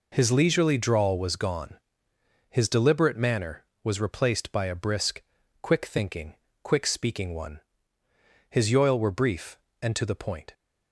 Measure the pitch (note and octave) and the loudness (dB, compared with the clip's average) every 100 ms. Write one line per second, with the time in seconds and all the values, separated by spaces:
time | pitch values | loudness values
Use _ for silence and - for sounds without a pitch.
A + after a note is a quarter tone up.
0 | _ - A#2 B2+ E3+ E3 D#3+ C3+ A#2 A2+ | _ 0 2 4 4 4 2 2 2 2
1 | G2 F#2 F#2 E2 G2 E2+ C#2+ - _ _ | 2 0 -2 -2 -4 -4 -10 -16 _ _
2 | _ _ _ _ _ - A2 A#2 B2+ D#3 | _ _ _ _ _ -2 2 4 4 4
3 | D#3 A2+ A#2+ A2+ E2 D2+ _ _ A2+ G2 | 2 2 -2 -2 -6 -12 _ _ -4 -2
4 | G#2+ - B2+ A2+ - G#2 F#2+ F2 G#2+ G#2 | -4 0 0 0 -4 -4 -4 -4 -4 -2
5 | - - _ _ _ _ - D#3+ - - | -4 -6 _ _ _ _ -2 -2 0 -4
6 | G2 F2 D#2 - _ _ - D3 - - | -4 -8 -12 -18 _ _ -2 -2 0 -2
7 | A#2+ - F#2 E2 D#2 D2+ _ _ _ _ | -4 -4 -6 -6 -10 -14 _ _ _ _
8 | _ _ _ _ _ C3 G#2+ C3 C#3 B2+ | _ _ _ _ _ 0 4 4 4 4
9 | G#2+ F#2 C3 F2 - - _ _ A#2 G#2+ | 0 2 0 0 -10 -20 _ _ -6 -4
10 | G#2+ G2+ - E2 - _ _ _ _ | -4 -4 -6 -8 -12 _ _ _ _